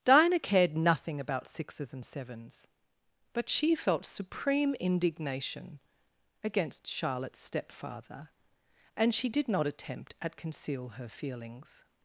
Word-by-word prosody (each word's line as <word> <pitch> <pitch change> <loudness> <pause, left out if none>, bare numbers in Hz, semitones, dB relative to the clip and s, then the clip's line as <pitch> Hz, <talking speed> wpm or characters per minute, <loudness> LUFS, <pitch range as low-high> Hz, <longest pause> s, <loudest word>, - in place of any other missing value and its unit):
Diana 320 +7 +9
cared 180 - +4
nothing 160 -2 +3
about 130 -1 -3
sixes 145 -4 -7
and 130 -2 -9
sevens; 120 -4 -9 0.7
but 235 - -2
she 320 +2 +5
felt 180 - +1
supreme 280 +8 0
indignation 165 - -1 0.6
against 200 -8 -2
Charlotte's 130 0 -2
stepfather, - - -8 0.7
and 225 +2 +5
she 250 +3 +3
did 290 +4 +1
not 185 -9 +2
attempt 145 - -6
at 165 0 -4
conceal 140 -6 -5
her 120 +1 -10
feelings. 120 0 -9
160 Hz, 120 wpm, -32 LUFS, 135-215 Hz, 0.7 s, Diana